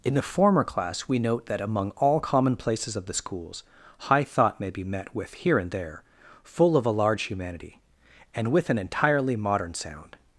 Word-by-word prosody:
In 125 - 0
the 140 - +3
former 195 +7 +4
class 90 -4 -5
we 130 -3 +1
note 115 0 -1
that 100 - -4
among 100 -1 -3
all 140 +8 +3
commonplaces 120 -5 0
of 95 -2 -6
the - - -9
schools, 85 -5 -7 0.4
high 140 +1 +3
thought 110 -7 +2
may 100 -2 -5
be 95 +1 -8
met 95 0 -8
with - - -8
here - - +2
and 90 0 -7
there, 85 -6 -8 0.4
full 170 -2 +4
of 125 - +1
a 115 - +3
large 105 -1 +1
humanity, 90 -5 -9 0.5
and 115 0 -2
with 175 -3 +2
an 120 - +2
entirely 130 - +1
modern 100 -5 -2
sound. - - -10
110 Hz, 190 wpm, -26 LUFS, 95-135 Hz, 0.5 s, former